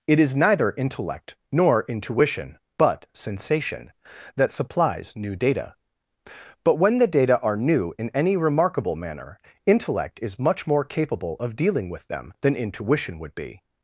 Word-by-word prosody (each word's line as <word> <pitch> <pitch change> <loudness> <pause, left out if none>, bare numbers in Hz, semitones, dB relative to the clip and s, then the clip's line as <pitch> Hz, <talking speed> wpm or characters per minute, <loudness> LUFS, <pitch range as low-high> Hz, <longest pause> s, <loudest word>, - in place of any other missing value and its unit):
It 155 0 +5
is 150 -4 +5
neither 165 +9 +4
intellect 135 -1 -6 0.2
nor 155 -8 +4
intuition, 110 -4 -1 0.2
but - - +3
sensation, 105 - -3 0.4
that - - +3
supplies - - -2
new 105 -2 -7
data; 130 +8 -1 0.9
but - - +4
when 205 +6 +5
the 245 - +6
data 130 - +4
are 105 - 0
new 115 - +1
in 115 +1 -4
any 160 +10 +1
remarkable 160 - +1
manner, 80 -2 -11 0.3
intellect 205 +4 +1
is 100 -4 -6
much 140 +5 0
more 145 -2 +1
capable 145 - -4
of 120 +2 -6
dealing 160 - 0
with 85 - -12
them - - -9
than 140 0 +2
intuition 115 - -2
would 80 -3 -13
be. - - -11
135 Hz, 150 wpm, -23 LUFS, 105-155 Hz, 0.9 s, the